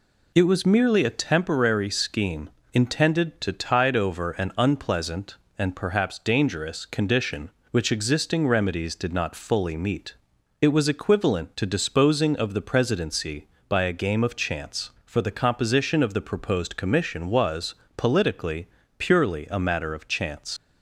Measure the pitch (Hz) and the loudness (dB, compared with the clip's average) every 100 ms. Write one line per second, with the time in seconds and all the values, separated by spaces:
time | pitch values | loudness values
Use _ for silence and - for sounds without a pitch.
0 | _ _ _ 170 175 185 185 214 247 214 | _ _ _ 4 6 4 4 4 6 4
1 | 117 - - 160 175 139 120 107 101 - | 2 -2 0 0 2 2 4 2 0 -2
2 | - - 98 78 76 _ _ 127 123 - | -4 0 -2 -2 -10 _ _ 0 0 2
3 | 156 160 165 - - - - 123 131 123 | 2 2 -2 -4 -8 -6 0 2 2 2
4 | 98 85 85 80 95 - 127 143 - 87 | 0 -2 -6 -4 -4 2 2 2 0 -2
5 | 82 82 98 - _ - 95 92 92 101 | -2 -6 -10 -18 _ -4 -4 -2 -2 -2
6 | 92 - - 123 147 82 78 - - - | -2 -4 0 2 2 -2 -8 -10 -8 -4
7 | 98 123 - 76 76 _ _ 123 - 113 | 0 0 0 -8 -12 _ _ -2 0 -2
8 | 110 151 - 165 147 113 98 87 82 - | 0 -2 0 0 2 2 2 -2 -6 -6
9 | 90 90 82 - - 113 87 80 98 90 | -4 -2 -4 -6 -2 0 0 -4 -4 -4
10 | - - _ _ _ _ 151 151 147 143 | -8 -20 _ _ _ _ 2 4 0 -2
11 | - 208 170 90 82 - 101 98 - 135 | 2 2 4 0 -4 -6 -2 -2 0 4
12 | 143 147 156 147 110 101 - 131 117 98 | 4 4 0 0 -2 -4 0 0 0 -2
13 | 78 - 78 73 - _ _ 98 92 85 | -2 -6 -6 -10 -14 _ _ 0 0 -2
14 | 95 107 120 - - 76 71 - - _ | 0 0 0 -2 -6 -6 -8 -10 -12 _
15 | _ 120 101 - 123 120 117 131 135 160 | _ -2 -2 -2 -2 0 0 0 2 0
16 | 120 98 - 92 - 92 85 - 92 147 | 0 -2 -4 -8 -2 -2 -2 -6 0 0
17 | 170 82 87 123 95 80 - - _ - | 0 -8 -2 0 0 -2 -10 -14 _ -2
18 | 120 160 180 - 85 80 95 _ _ _ | 0 2 0 -2 -6 -6 -10 _ _ _
19 | - 180 123 80 73 98 90 85 80 78 | 2 2 2 -2 -4 -2 0 -2 -4 -8
20 | - - 87 73 - - _ _ | -8 -6 -6 -8 -12 -14 _ _